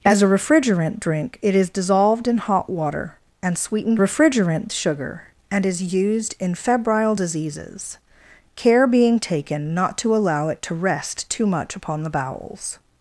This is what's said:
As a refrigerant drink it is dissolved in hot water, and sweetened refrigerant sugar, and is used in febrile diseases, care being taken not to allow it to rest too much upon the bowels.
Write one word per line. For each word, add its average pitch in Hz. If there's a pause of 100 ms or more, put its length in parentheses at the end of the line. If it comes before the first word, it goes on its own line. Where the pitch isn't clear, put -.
As 202
a 196
refrigerant 196
drink 160
it 196
is 190
dissolved 202
in 240
hot 196
water, 156 (300)
and 180
sweetened 220
refrigerant 202
sugar, 147 (280)
and 196
is 185
used 214
in 180
febrile 220
diseases, 165 (560)
care 240
being 240
taken 151
not 180
to 220
allow 160
it -
to -
rest 165
too -
much 180
upon 156
the 160
bowels. - (220)